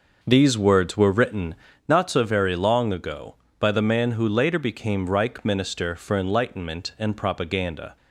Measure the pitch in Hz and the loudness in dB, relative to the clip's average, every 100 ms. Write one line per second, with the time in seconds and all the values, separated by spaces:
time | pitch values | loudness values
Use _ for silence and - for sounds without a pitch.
0 | _ _ - 127 143 113 101 95 90 - | _ _ 4 6 6 4 4 4 2 4
1 | 101 98 123 107 85 85 - _ - 165 | 4 4 0 0 -6 -8 -20 _ 0 0
2 | 180 139 110 107 95 87 101 120 117 90 | 2 -2 0 0 0 0 2 2 0 -4
3 | - 73 57 _ _ _ 107 104 107 113 | -6 -10 -14 _ _ _ 0 2 2 0
4 | 120 113 113 107 151 165 143 - 113 98 | 0 0 0 0 0 -2 -6 -6 -4 -2
5 | 90 98 120 - 107 98 92 - 87 85 | 0 0 0 -4 -4 -2 -4 -6 -6 -6
6 | - 101 92 107 127 95 82 82 - - | -4 -2 0 -2 -4 -8 -10 -10 -12 -6
7 | 110 98 101 87 85 95 90 73 - _ | -6 -2 -4 -4 -4 -4 -4 -8 -14 _
8 | _ | _